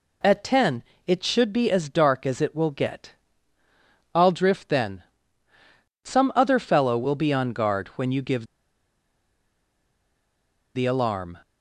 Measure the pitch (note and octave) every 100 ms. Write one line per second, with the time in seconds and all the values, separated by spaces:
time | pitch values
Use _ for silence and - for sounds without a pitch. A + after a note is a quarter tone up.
0 | _ _ G3 G3+ - C4+ G#3 A#2+ - _
1 | - F3+ - - A#3+ A3 A#3 F#3 D3+ E3
2 | D3 C3 C#3 B2+ D3 D3+ D#3+ C#3 C3 -
3 | - _ _ _ _ _ _ _ _ _
4 | _ E3 F3+ E3+ F#3 F#3+ - C#3+ G#2+ F#2+
5 | _ _ _ _ _ _ _ _ _ _
6 | - C4 C4+ - G#3+ B3+ - D#3 C3 A#2+
7 | C3+ C#3 D3+ C3+ B2+ A2+ G#2+ G2 F#2 -
8 | B2+ C3+ C3 B2+ A2+ _ _ _ _ _
9 | _ _ _ _ _ _ _ _ _ _
10 | _ _ _ _ _ _ _ C3 B2 C3
11 | A#2 G2+ F2 F2 _ _